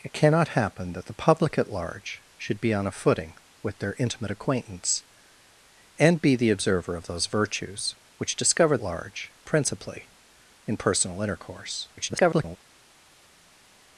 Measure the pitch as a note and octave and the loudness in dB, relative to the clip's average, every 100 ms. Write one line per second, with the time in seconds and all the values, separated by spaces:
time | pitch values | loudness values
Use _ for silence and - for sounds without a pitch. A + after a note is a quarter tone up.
0 | - - D3+ D#3+ D#3 C#3 G2+ - F2+ F2 | -10 4 4 6 4 2 0 -4 -8 -8
1 | - - - D#3+ D#3 - - G2+ E2 G2+ | -10 0 4 4 2 0 -2 -4 -6 -8
2 | - - - - - G#2+ A#2 G2+ G2 - | -12 -14 -18 -14 -6 -2 0 0 -2 0
3 | D#3 A2+ D#2+ - _ - G#2+ - G2+ - | 2 2 -2 -16 _ -10 -8 -6 -6 -2
4 | A#2+ - G2+ G2 - B2+ - F2 - - | -2 -2 -6 -4 -2 -2 -4 -6 -4 -4
5 | - _ _ _ _ _ _ _ _ - | -6 _ _ _ _ _ _ _ _ 4
6 | D3+ E3+ D3+ B2 A#2 G2+ - F#2 F2 E2+ | 4 6 2 4 4 2 2 0 -2 -8
7 | - F2 - G#2+ G#2 - F2+ G2 - - | -6 -6 -2 0 0 -2 -8 -6 -8 -8
8 | _ _ - - - - D#3+ B2+ G2+ E2+ | _ _ -6 0 2 4 4 4 0 -6
9 | - - - _ - D#3 C3 F#2 - - | -8 -12 -14 _ 0 0 0 -4 -10 -14
10 | - - _ _ _ _ - G#2+ - F#2 | -18 -20 _ _ _ _ -6 0 2 2
11 | F#2+ F2+ G#2+ F2 - F#2 - - - - | 0 -2 -4 -4 -10 -14 -12 -12 -12 -10
12 | - - F3+ D#3+ E2 F2 _ _ _ _ | -8 2 4 4 -2 -10 _ _ _ _
13 | _ _ _ _ _ _ _ _ _ | _ _ _ _ _ _ _ _ _